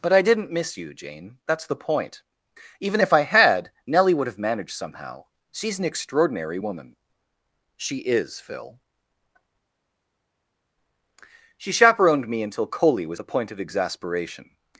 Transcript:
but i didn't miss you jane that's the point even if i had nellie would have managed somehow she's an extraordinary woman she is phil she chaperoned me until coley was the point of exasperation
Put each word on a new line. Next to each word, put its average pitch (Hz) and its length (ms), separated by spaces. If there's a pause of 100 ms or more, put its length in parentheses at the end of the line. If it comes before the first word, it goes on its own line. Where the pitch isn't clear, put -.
but 175 120
i 190 80
didn't 208 300
miss 165 260
you 80 160
jane 78 520
that's 160 220
the 151 80
point - 480 (560)
even 202 200
if 190 140
i 151 80
had 143 500 (140)
nellie 180 280
would 139 140
have 98 120
managed 107 340
somehow 71 520 (260)
she's 208 280
an 190 60
extraordinary 123 760
woman 85 380 (800)
she - 220
is 113 420
phil - 400 (2750)
she - 160
chaperoned 175 560
me 113 140
until 104 240
coley 120 400
was 85 140
the 104 60
point 117 280
of 98 80
exasperation 87 960 (240)